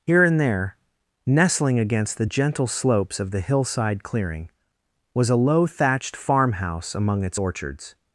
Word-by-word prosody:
Here 175 +2 +6
and 165 -3 +5
there, 100 -9 -1 0.5
nestling 145 -2 +4
against 110 -1 -1
the 115 - -1
gentle 140 +3 0
slopes 105 -4 0
of 100 -1 -5
the 100 -2 -3
hillside 115 -4 -1
clearing, 85 -8 -6 0.6
was 125 -1 +1
a 125 - +4
low 150 +8 +4
thatched 135 -6 -1
farmhouse 95 - -1
among 100 -1 -1
its 95 +2 -4
orchards. 85 -8 -6
115 Hz, 145 wpm, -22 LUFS, 100-135 Hz, 0.6 s, Here